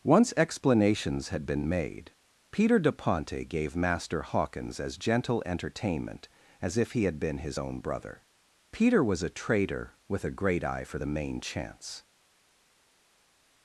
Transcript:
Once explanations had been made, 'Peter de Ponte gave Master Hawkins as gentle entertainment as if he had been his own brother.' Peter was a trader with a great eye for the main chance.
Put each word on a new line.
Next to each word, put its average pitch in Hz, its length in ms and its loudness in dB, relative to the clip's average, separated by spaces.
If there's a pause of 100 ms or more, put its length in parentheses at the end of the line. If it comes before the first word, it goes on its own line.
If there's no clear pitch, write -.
Once 180 320 6
explanations 107 920 4
had 76 160 -4
been 73 240 0
made, 69 400 -4 (400)
'Peter 220 300 4
de 147 120 4
Ponte 73 560 -2
gave 76 280 -4
Master 87 480 0
Hawkins 65 560 -4
as 69 180 -6
gentle 117 480 0
entertainment 78 800 -4 (320)
as 95 160 -4
if 113 180 0
he 120 100 2
had 82 160 0
been 78 180 -2
his 71 220 -4
own 65 240 -4
brother.' 65 420 -8 (480)
Peter 233 320 4
was 92 220 2
a 78 60 -2
trader 78 640 0 (140)
with 98 160 -4
a 78 60 -2
great 87 320 0
eye 65 220 -4
for 69 160 -8
the 71 80 -4
main 71 340 -4
chance. - 640 -10 (1600)